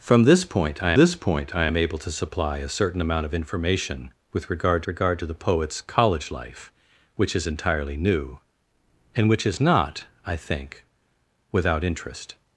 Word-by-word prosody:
From 120 -1 +6
this 175 +8 +8
point 80 - -2
I 85 -1 +3
this 170 +6 +7
point 75 - -3
I 85 -2 +2
am 80 +2 0
able 80 -1 0
to 85 - -9
supply 75 -2 -3
a 70 0 -7
certain 90 +5 -1
amount 80 -2 -1
of 75 - -12
information 85 -5 -3 0.2
with - - -5
regard 85 -2 +1
regard 90 -1 0
to 90 - -6
the 80 - -7
poet's 80 -1 -2
college - - +1
life - - -12 0.5
which - - 0
is - - -1
entirely 75 -3 -2
new, 80 -4 -1 0.8
and 110 0 +4
which 110 - +2
is - - 0
not, - - +2 0.2
I - - -3
think, 70 -2 -8 0.7
without 90 -3 +1
interest. 90 -2 -6
85 Hz, 170 wpm, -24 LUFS, 75-95 Hz, 0.8 s, this